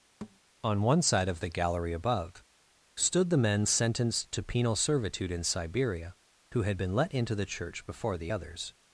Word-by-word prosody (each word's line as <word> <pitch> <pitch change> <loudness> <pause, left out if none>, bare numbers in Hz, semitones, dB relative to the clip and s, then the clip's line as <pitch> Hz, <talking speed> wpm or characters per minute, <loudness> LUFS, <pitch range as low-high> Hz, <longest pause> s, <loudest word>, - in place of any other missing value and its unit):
On 105 -2 0
one 150 +11 +5
side 95 - +4
of 85 -3 -4
the - - -4
gallery 85 -1 -2
above 90 0 -3 0.5
stood 180 0 +4
the 170 - +4
men 105 -4 +3
sentenced 115 +1 +2
to 110 - -2
penal 115 +4 0
servitude 100 -6 0
in 85 -1 -4
Siberia, 90 0 -1 0.4
who 120 - +1
had 100 -1 -1
been 95 0 -3
let 155 +7 +1
into 115 -4 -1
the 100 -1 -2
church - - -8
before - - -4
the - - -5
others. - - -6
105 Hz, 175 wpm, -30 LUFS, 90-120 Hz, 0.5 s, one